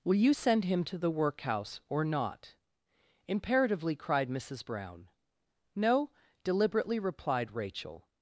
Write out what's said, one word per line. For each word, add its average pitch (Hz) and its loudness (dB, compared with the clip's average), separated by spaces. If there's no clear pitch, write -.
"Will 185 4
you 233 6
send 226 2
him 180 2
to 180 -8
the 170 0
workhouse, 143 -2
or 147 0
not?" 147 -4
imperatively 202 0
cried 139 0
Missus 131 -6
Brown. 92 -10
"No," 240 2
deliberately 214 0
replied 131 -2
Rachel. 98 -8